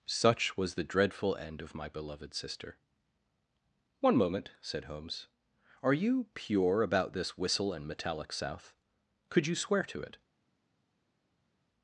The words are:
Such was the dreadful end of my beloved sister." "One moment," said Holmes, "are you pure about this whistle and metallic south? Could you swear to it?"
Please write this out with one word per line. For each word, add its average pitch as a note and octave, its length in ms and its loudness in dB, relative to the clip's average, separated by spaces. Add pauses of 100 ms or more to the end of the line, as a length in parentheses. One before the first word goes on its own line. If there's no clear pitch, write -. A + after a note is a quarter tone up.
Such - 520 2
was F#2 180 -2
the F2 80 -2
dreadful G2 520 2
end D#2 260 -10
of D#2+ 140 -12
my D2+ 140 -6
beloved D2 440 -10
sister." - 440 -10 (1200)
"One B3+ 160 6
moment," F#2+ 360 4 (100)
said - 240 -8
Holmes, D2+ 420 -10 (560)
"are C3+ 100 6
you A3+ 400 0
pure F#2+ 480 4
about F#2+ 340 2
this - 240 -4
whistle F#2 360 0
and D2 120 -8
metallic D#2 460 -6
south? - 440 -8 (520)
Could D#3 200 2
you E3+ 80 -2
swear - 280 0
to - 180 -8
it?" - 160 -12 (1700)